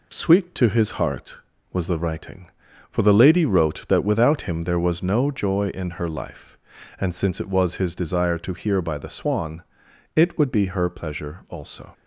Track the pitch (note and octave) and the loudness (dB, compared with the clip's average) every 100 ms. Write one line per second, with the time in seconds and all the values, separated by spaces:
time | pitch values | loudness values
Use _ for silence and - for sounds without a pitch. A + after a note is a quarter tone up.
0 | _ - - F#3 - - A#2 A2 G#2+ - | _ -8 4 4 4 2 2 4 0 0
1 | D#2 C2+ - - _ _ _ F#2 E2+ E2 | -2 -2 -10 -20 _ _ _ -6 -2 -2
2 | E2 D#2+ - - F#2 _ _ - - - | -2 -4 -10 -16 -18 _ _ -20 -8 0
3 | G2+ G2+ C3+ E3+ D3 F#2 D#2+ - - F#2 | 4 8 6 6 4 4 2 -2 0 0
4 | G2+ G#2+ B2 D3+ - E2 E2+ F2 F2 E2+ | 2 2 2 0 -4 -4 -2 0 0 0
5 | F2+ G#2+ C#3+ C3+ G2 G2 G2+ - F2+ - | -2 0 0 -2 -2 0 -2 -4 -8 -4
6 | E2+ D2+ G1+ - - _ _ - - - | -6 -4 -10 -14 -20 _ _ -20 -20 -4
7 | F#2 - G2 - - F#2+ F2+ - F#2 - | -4 0 -2 -2 -2 0 0 0 -4 -2
8 | E2 F2 F2 E2+ - E2+ G#2 G2 E2+ D2+ | -2 0 0 -2 -6 -6 -2 -2 -2 -6
9 | - - D3 B2 D#2+ E2 _ _ _ _ | -6 -6 -4 -2 -4 -8 _ _ _ _
10 | _ - E3+ - C#3 A2 F#2+ F#2 F2+ - | _ 0 0 2 0 2 0 0 -2 -2
11 | D#2+ D2 D2+ E2+ - E2 C#2+ - - - | -8 -6 -8 -10 -12 -12 -10 -14 -16 -20